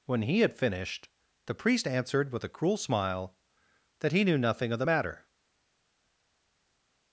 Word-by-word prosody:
When 125 Hz, -4 st, 0 dB
he 175 Hz, -, +2 dB
had 220 Hz, -5 st, +5 dB
finished, 95 Hz, -8 st, -3 dB, 0.4 s
the -, -, -5 dB
priest 230 Hz, 0 st, +2 dB
answered 130 Hz, +2 st, 0 dB
with 115 Hz, -, -6 dB
a -, -, -9 dB
cruel 195 Hz, +7 st, +1 dB
smile 95 Hz, -, -2 dB, 0.6 s
that 155 Hz, -, 0 dB
he 195 Hz, +4 st, +5 dB
knew 170 Hz, -6 st, +4 dB
nothing 115 Hz, 0 st, 0 dB
of 115 Hz, -, -1 dB
the 130 Hz, -, -1 dB
matter. 160 Hz, +2 st, 0 dB
130 Hz, 150 wpm, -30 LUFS, 115-170 Hz, 0.6 s, had